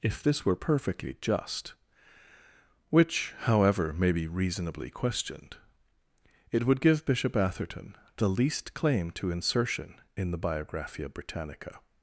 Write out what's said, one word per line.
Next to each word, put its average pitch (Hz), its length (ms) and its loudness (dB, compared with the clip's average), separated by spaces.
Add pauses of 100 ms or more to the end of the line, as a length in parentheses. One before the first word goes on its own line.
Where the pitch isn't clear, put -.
If - 220 -2
this 147 220 0
were 92 100 4
perfectly - 640 -2
just, - 540 -4 (1160)
which - 500 4
however 98 540 4
may 90 180 4
be 82 160 0
reasonably 85 640 -4
questioned, - 680 -6 (960)
it 117 140 2
would 131 160 4
give 156 240 4
Bishop 131 300 0
Atherton 98 600 -2 (200)
the 104 140 2
least 120 440 0
claim 101 380 0
to 90 200 -4
insertion 87 680 -4 (140)
in 92 140 -2
the 85 80 -4
Biographia 78 680 -6
Britannica. - 720 -10 (220)